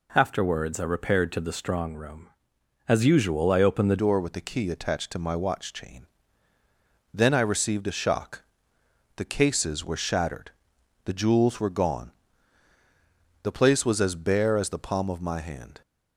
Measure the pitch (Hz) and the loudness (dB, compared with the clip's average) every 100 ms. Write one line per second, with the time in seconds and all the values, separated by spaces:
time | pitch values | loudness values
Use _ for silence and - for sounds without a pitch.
0 | _ 143 131 - 92 80 80 80 85 85 | _ 2 2 0 0 0 -2 -4 -4 -4
1 | - 98 87 - 82 - - 90 82 78 | 2 2 2 -2 -6 -6 -4 -4 -4 -8
2 | 76 78 82 _ _ _ _ _ - 113 | -14 -14 -20 _ _ _ _ _ 0 4
3 | 127 165 98 76 87 92 98 - 101 98 | 6 6 4 2 2 6 4 4 2 2
4 | 104 98 85 90 - 131 95 82 - 76 | 2 2 -2 -8 -6 -4 -4 -4 -4 -4
5 | - 92 85 85 95 - - - - 62 | -6 -6 -4 -2 -2 -4 -10 -14 -16 -20
6 | 62 _ _ _ _ _ _ _ _ _ | -20 _ _ _ _ _ _ _ _ _
7 | _ 98 120 143 110 101 - 104 101 - | _ 0 2 4 0 0 0 -2 -4 -4
8 | 110 - - - _ _ _ _ _ _ | -2 -2 -4 -20 _ _ _ _ _ _
9 | _ - 95 - 143 - 82 78 82 80 | _ -12 -8 2 2 2 -4 -6 -6 -6
10 | - 95 82 71 - _ _ _ _ _ | -2 -2 -2 -6 -16 _ _ _ _ _
11 | - 92 107 117 120 - 104 90 87 64 | -10 -2 2 4 2 0 -4 0 -2 -2
12 | 58 _ _ _ _ _ _ _ _ _ | -10 _ _ _ _ _ _ _ _ _
13 | _ _ _ _ 104 - 131 139 127 104 | _ _ _ _ -8 4 4 4 0 2
14 | 95 87 82 101 110 107 95 85 - 98 | 0 0 0 2 2 0 -2 -8 -4 -2
15 | 95 87 85 82 80 69 58 - _ _ | -2 -4 -6 -6 -8 -12 -14 -20 _ _
16 | _ | _